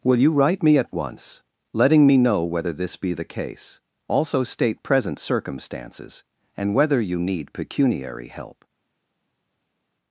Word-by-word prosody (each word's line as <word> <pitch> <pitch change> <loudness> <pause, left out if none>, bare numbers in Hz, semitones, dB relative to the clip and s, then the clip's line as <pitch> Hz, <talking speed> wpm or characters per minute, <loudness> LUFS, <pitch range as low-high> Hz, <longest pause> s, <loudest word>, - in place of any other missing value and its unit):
Will 125 -1 +4
you 140 +6 +5
write 150 +5 +2
me 150 -2 +6
at 125 - -3
once, - - -8 0.3
letting 150 0 +6
me 140 -1 +7
know 120 -8 +3
whether 85 0 -3
this 90 +3 -6
be 95 -2 -4
the 85 -1 -6
case? - - -10 0.3
Also 135 -4 0
state 115 -2 -2
present 135 -2 0
circumstances, 60 -2 -7 0.3
and 100 0 -2
whether 145 -3 +3
you 90 -4 -3
need 90 -5 -4
pecuniary 70 - -3
help. - - -15
120 Hz, 145 wpm, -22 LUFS, 85-140 Hz, 0.3 s, me